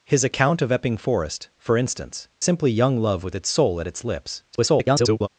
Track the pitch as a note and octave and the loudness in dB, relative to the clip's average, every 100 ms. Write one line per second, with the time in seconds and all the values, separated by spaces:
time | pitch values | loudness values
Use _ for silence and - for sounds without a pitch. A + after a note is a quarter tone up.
0 | - C#3+ B2 - C#3 E3 B2+ B2 B2+ A2 | 0 0 0 2 2 2 0 0 0 -2
1 | - A2 D2+ - - _ - A#2 B2+ - | -2 -2 -2 -8 -16 _ 0 0 0 -6
2 | B1+ - - _ - F3 C#3+ A2 C3 B2 | -10 -14 -18 _ -2 0 0 2 2 2
3 | A2 F#2 F2+ F#2+ - - B2+ E2+ E2+ - | 0 -2 -4 -8 -2 2 2 0 -6 -6
4 | A#2 E2 - - _ - A2+ C#3+ - C#3 | -6 -6 -8 -16 _ -2 2 2 2 2
5 | A#2+ A2 G2+ | 2 2 -2